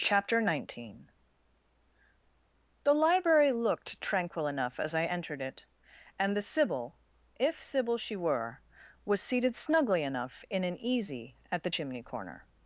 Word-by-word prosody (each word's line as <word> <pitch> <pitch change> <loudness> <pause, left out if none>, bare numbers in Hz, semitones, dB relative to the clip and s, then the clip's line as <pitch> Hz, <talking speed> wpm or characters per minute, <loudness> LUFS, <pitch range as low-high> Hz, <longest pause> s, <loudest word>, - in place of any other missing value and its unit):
CHAPTER 205 +3 +4
nineteen 130 - -4 1.7
The 285 - +7
library 315 -2 +5
looked 235 -2 -2
tranquil 175 -5 -1
enough 130 -3 -3
as 155 +1 +1
I 160 +1 +2
entered 165 -5 -4
it, 130 0 -8 0.5
and 195 +1 +1
the 205 - +1
Sibyl, 300 +8 +1 0.4
if 300 +5 0
Sibyl 235 -4 +1
she 220 -1 -4
were, 130 -9 -2 0.4
was 205 -1 +3
seated 250 -1 +2
snugly 280 - +3
enough 130 -2 -5
in 190 -1 -1
an 180 -1 -3
easy 145 - -2 0.2
at 175 -2 -2
the 180 -2 0
chimney 130 -8 -3
corner. - - -10
190 Hz, 135 wpm, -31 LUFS, 145-245 Hz, 1.7 s, The